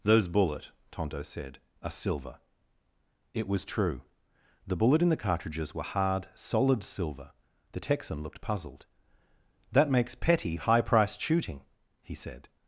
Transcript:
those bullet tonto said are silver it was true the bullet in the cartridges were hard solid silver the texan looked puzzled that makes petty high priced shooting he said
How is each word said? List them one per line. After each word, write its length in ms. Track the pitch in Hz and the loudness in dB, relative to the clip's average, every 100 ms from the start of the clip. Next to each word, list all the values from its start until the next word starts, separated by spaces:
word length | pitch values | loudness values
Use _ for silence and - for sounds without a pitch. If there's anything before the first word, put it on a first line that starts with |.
those 240 | 104 110 90 | 6 4 6
bullet 440 | 95 90 69 - _ _ | 2 2 0 -10 _ _
tonto 320 | - 76 73 | -6 -4 -4
said 360 | 71 - 67 65 _ _ | -8 -8 -10 -14 _ _
are 100 | 87 | -4
silver 480 | - 104 76 65 58 _ _ _ _ _ _ _ _ _ | -2 0 -2 -6 -16 _ _ _ _ _ _ _ _ _
it 140 | 110 101 | -6 0
was 180 | 98 | -2
true 360 | - - 92 65 - _ _ _ _ _ - | -2 0 0 -2 -10 _ _ _ _ _ -6
the 80 | |
bullet 260 | 90 113 151 | 2 4 4
in 80 | 175 | 2
the 80 | 165 | 2
cartridges 560 | 107 82 82 78 78 | 0 -2 -2 -6 -6
were 100 | 85 | -6
hard 480 | 76 101 95 95 - | -4 -2 0 -2 -6
solid 480 | - - 113 131 127 | -8 -2 2 2 0
silver 500 | - - 82 67 67 _ _ _ _ | -2 -4 -4 -4 -14 _ _ _ _
the 80 | - | -10
texan 420 | - 143 - 76 | -2 -2 -2 -6
looked 180 | 76 - | -8 -8
puzzled 460 | - 104 73 65 - _ _ _ _ _ _ _ _ | -6 -6 -6 -16 -20 _ _ _ _ _ _ _ _
that 200 | 135 147 | 2 4
makes 240 | 127 117 | 2 2
petty 420 | - - 170 87 82 | 0 2 2 0 -2
high 240 | - 117 | 2 2
priced 400 | 117 117 104 - | 6 4 4 0
shooting 420 | - 165 - 69 - _ _ _ | 0 0 0 -10 -16 _ _ _
he 120 | - | -10
said 340 | 80 76 62 - _ | -8 -8 -10 -18 _